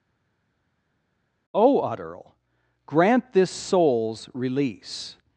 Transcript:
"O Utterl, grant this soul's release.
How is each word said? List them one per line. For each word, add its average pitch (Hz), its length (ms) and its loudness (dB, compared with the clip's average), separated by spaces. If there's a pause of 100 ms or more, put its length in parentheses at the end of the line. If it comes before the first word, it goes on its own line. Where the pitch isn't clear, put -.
(1500)
"O 226 280 2
Utterl, 95 520 -10 (520)
grant 196 460 2
this 190 180 4
soul's 117 840 0
release. 127 840 -6 (200)